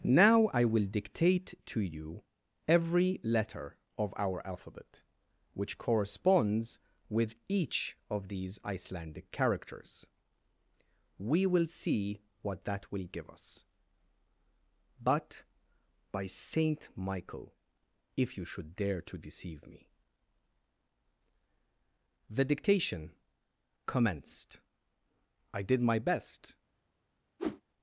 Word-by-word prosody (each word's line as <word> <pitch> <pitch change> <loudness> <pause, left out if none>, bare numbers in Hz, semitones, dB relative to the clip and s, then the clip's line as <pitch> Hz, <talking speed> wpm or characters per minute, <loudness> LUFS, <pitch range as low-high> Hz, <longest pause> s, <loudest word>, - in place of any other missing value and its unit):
"Now 215 - +9
I 120 - +3
will 110 -2 +3
dictate 170 - +1
to - - -2
you 80 -5 -5 0.4
every 175 +3 +4
letter 110 -10 -1 0.2
of 105 -2 -1
our 95 -3 -2
alphabet 95 -2 -12 0.5
which 100 +1 -4
corresponds 115 - +2 0.3
with 110 0 0
each 195 -8 0
of 100 -2 -3
these 95 0 -6
Icelandic 90 -5 -7
characters. - - -2 1.1
We 150 - +3
will 180 -3 +4
see 105 -10 0 0.2
what 100 -4 -5
that 100 -1 -5
will 100 -2 -3
give 90 - -10
us. - - -14 1.4
But, - - 0 0.7
by 95 0 -3
Saint 155 +10 +1
Michael, 95 -1 -7 0.6
if - - 0
you - - -5
should 80 +4 -10
dare 100 -4 -1
to - - -10
deceive 80 -5 -8
me" - - -21 2.4
The 135 +5 +2
dictation 145 - +2 0.7
commenced. 105 - 0 0.9
I 100 - -3
did 125 +5 +3
my 115 -2 +4
best. 110 - -3
105 Hz, 95 wpm, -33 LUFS, 95-150 Hz, 2.4 s, Now